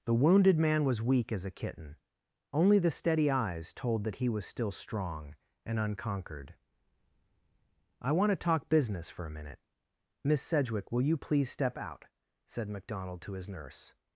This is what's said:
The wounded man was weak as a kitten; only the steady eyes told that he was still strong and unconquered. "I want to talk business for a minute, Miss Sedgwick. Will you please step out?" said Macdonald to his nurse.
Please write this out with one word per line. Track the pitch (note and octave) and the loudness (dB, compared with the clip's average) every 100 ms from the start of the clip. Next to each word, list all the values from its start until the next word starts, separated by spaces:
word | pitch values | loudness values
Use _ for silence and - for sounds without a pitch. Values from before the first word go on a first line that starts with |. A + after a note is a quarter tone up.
The | - | 2
wounded | A#2 D3 G3 F#3+ D#3+ | 4 6 8 6 6
man | D#3+ D#3 | 4 2
was | C#3 A2+ | 2 2
weak | A2+ C3+ A2+ | 2 2 2
as | G#2 | -4
a | F#2+ | -4
kitten; | - G#2 - D2+ D2 _ _ _ _ _ | -6 -8 -8 -14 -14 _ _ _ _ _
only | C#3+ F#3+ G#3 | 2 6 6
the | E3+ | 4
steady | - E3+ D#3+ D3 | 0 0 2 2
eyes | C3+ G#2 E2+ E2 | 2 0 -2 -6
told | - B2 A2+ | -4 -2 0
that | G#2+ | -2
he | G2+ B2 | -2 -2
was | G#2+ | 0
still | - - A2 | -2 -2 -4
strong | - - G#2+ F#2 D#2 D2+ D2 _ _ | -4 -4 -4 -4 -6 -10 -16 _ _
and | - A2+ | -6 -2
unconquered. | G#2+ G#2 A2 G2 - D2 C2+ - _ _ _ _ _ _ _ _ _ _ _ _ _ _ | -2 -2 -4 -6 -6 -12 -12 -18 _ _ _ _ _ _ _ _ _ _ _ _ _ _
"I | - | -2
want | E3 G#3 | 2 2
to | |
talk | G3 F3 D#3+ - | 0 0 0 2
business | D#3 A#2+ F#2+ E2 | 2 2 -4 -6
for | - | -8
a | E2 | -8
minute, | D#2 D2 - _ _ _ _ _ _ | -8 -10 -14 _ _ _ _ _ _
Miss | C#3 D3+ | 0 0
Sedgwick. | - D#3 B2+ A2 - | 2 0 0 -4 -2
Will | A#2+ | 0
you | C#3 D#3+ | 0 0
please | - D3 C3+ | 0 0 0
step | - C3 D3 | -2 -2 -2
out?" | F#2+ D2 - _ _ _ | -10 -10 -18 _ _ _
said | - - G#2 | -10 -6 -6
Macdonald | G2+ - G2+ F#2 F2+ | -6 -6 -6 -4 -6
to | - | -6
his | F#2+ F2+ | -6 -6
nurse. | F2 C#2 - - _ _ | -8 -8 -10 -10 _ _